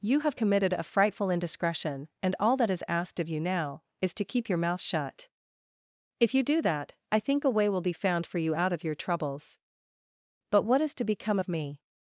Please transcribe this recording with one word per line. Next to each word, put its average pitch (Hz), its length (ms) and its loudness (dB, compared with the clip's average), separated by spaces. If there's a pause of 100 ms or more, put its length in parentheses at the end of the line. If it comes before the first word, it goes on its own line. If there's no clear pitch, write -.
"You 254 180 2
have 285 160 -2
committed 196 380 2
a 170 120 -2
frightful 202 440 0
indiscretion, 170 800 -2 (140)
and 185 160 0
all 233 180 2
that 240 140 0
is 180 160 -2
asked 170 320 -4
of 165 100 -2
you 156 120 -4
now 160 420 -4 (160)
is 180 140 -2
to 202 120 -2
keep - 220 -2
your 175 120 0
mouth 170 200 0
shut. - 480 -4 (920)
If 240 160 4
you 262 80 4
do 302 180 2
that, 156 320 -2 (180)
I 220 80 4
think 277 240 0
a 277 60 4
way 208 180 4
will 196 140 0
be 175 120 0
found 180 340 0
for - 100 -6
you 160 160 0
out 180 180 0
of 170 120 -4
your 160 100 -2
troubles." 151 640 -4 (920)
"But 202 120 6
what 247 180 4
is 311 140 0
to 233 100 -2
become 208 340 0
of 185 100 0
me?" 151 340 -4 (220)